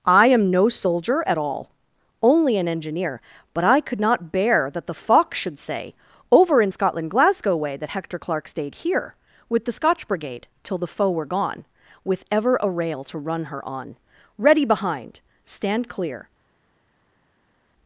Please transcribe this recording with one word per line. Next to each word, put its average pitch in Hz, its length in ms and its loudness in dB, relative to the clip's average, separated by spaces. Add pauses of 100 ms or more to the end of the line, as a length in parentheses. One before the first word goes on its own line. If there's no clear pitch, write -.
'I 196 220 6
am 233 220 4
no 185 180 4
soldier 202 600 0
at 165 100 0
all, 147 320 -6 (540)
Only 277 340 4
an 175 100 0
engineer, 160 540 -4 (320)
But 170 100 -2
I 247 180 4
could 208 180 -6
not 208 320 0
bear 185 400 0
that 165 160 -8
the 170 60 -8
fox 277 440 2
should 151 220 -6
say, 101 340 -6 (380)
Over 320 300 6
in 196 100 2
Scotland 165 420 -2
Glasgow 226 460 2
way 147 200 -4
That 147 140 -8
Hector 180 280 -8
Clark 156 280 -4
stayed 143 280 -8
here - 400 -4 (340)
With 233 160 0
the 240 80 -4
Scotch - 340 0
Brigade 151 400 -6 (160)
till 185 160 -6
the 170 80 -4
foe 196 240 -2
were 160 140 -2
gone, 170 400 -4 (400)
With 185 260 -2
ever 220 300 2
a 196 100 0
rail 165 340 -4
to - 140 -10
run 160 260 -4
her 139 220 -10
on. 127 300 -10 (400)
Ready 285 280 4
behind! 180 560 -2 (240)
Stand 220 440 -2
clear! 147 400 -8 (1600)